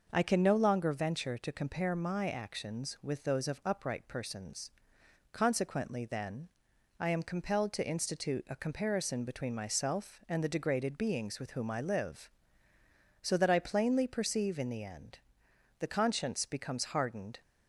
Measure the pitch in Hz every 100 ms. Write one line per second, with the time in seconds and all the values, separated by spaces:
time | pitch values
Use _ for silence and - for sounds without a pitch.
0 | _ 175 175 185 190 214 220 196 165 139
1 | 160 165 135 120 - - 143 160 185 175
2 | 170 202 190 127 107 - 107 110 135 -
3 | 135 143 - 135 131 139 185 202 135 113
4 | - 127 110 101 92 - - _ _ _
5 | - _ _ - 233 226 190 151 - 123
6 | 117 110 101 107 170 _ _ _ _ _
7 | 170 165 - 180 - 208 208 - - 165
8 | - 156 - 131 - 135 160 147 214 202
9 | - 123 120 - 131 113 107 - 139 180
10 | - - - 165 156 160 151 131 135 143
11 | 220 147 104 - 127 135 113 113 151 196
12 | 98 76 - _ _ _ _ _ _ _
13 | _ _ - 185 185 175 - 208 233 254
14 | 254 240 214 220 202 160 123 113 101 80
15 | - - _ _ _ _ _ _ 156 -
16 | 226 220 135 - - 139 - 127 - 156
17 | 127 113 98 117 _ _